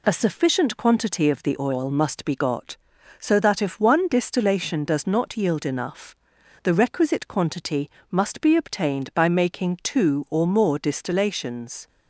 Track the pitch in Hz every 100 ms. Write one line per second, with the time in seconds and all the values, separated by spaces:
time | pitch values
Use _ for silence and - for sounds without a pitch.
0 | - - 208 - 339 - 269 - 233 233
1 | 214 - 151 139 - - 139 127 135 143
2 | 151 - - 139 135 120 - - _ _
3 | - - - 208 208 202 196 - 214 302
4 | 370 247 - 254 202 196 - 156 147 151
5 | - 208 262 226 190 156 147 127 123 -
6 | - _ _ _ _ - - 170 240 -
7 | 320 320 - 208 165 175 - 147 147 _
8 | _ 180 202 - 311 320 - - 156 139
9 | 131 - 165 175 175 - 180 180 - 269
10 | 170 139 - 156 170 208 202 147 147 -
11 | - 180 208 - 127 120 117 - - _